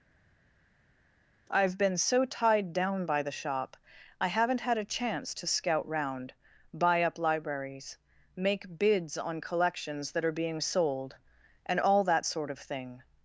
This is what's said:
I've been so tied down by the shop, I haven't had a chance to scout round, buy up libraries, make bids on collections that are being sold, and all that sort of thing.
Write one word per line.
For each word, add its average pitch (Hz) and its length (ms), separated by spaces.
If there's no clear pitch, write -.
I've 190 280
been 190 180
so 254 300
tied 214 480
down 185 320
by 147 160
the 139 100
shop, 135 460
I 190 60
haven't 233 340
had 233 160
a 214 80
chance 208 520
to - 100
scout 160 420
round, 135 460
buy 175 300
up 165 140
libraries, 147 760
make 190 420
bids 196 380
on 165 240
collections 160 720
that 165 140
are 160 120
being 165 220
sold, 135 560
and 180 160
all 196 240
that 165 220
sort 151 260
of 135 80
thing. 127 460